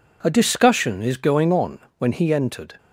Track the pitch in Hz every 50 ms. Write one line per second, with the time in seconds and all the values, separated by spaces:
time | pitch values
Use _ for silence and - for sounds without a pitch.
0 | _ _ _ _ - 175 156 240 214 - - - - 247 247 - - 123 98 92
1 | 107 123 131 127 - 151 143 151 160 170 180 175 120 78 - - - _ _ _
2 | 131 123 - - 175 156 151 147 135 120 - - 80 - - - _ _